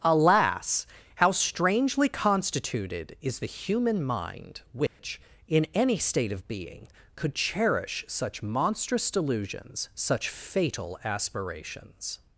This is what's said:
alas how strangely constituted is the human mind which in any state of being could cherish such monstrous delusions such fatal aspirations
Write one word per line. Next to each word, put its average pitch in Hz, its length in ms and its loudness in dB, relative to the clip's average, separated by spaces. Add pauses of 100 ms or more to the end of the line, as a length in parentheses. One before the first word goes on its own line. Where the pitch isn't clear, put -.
alas 160 840 4 (300)
how 180 140 6
strangely 240 760 2
constituted 110 1120 0
is 131 200 -4
the 104 80 -4
human 226 540 0
mind 95 600 -4 (100)
which - 500 -4 (280)
in 156 260 4
any 233 220 4
state 120 340 0
of 98 160 -6
being - 400 -10 (300)
could 143 180 -4
cherish 165 720 0
such - 340 -6
monstrous 156 680 -2
delusions 127 840 -4
such - 340 -2
fatal 110 760 -4
aspirations - 1160 -6 (180)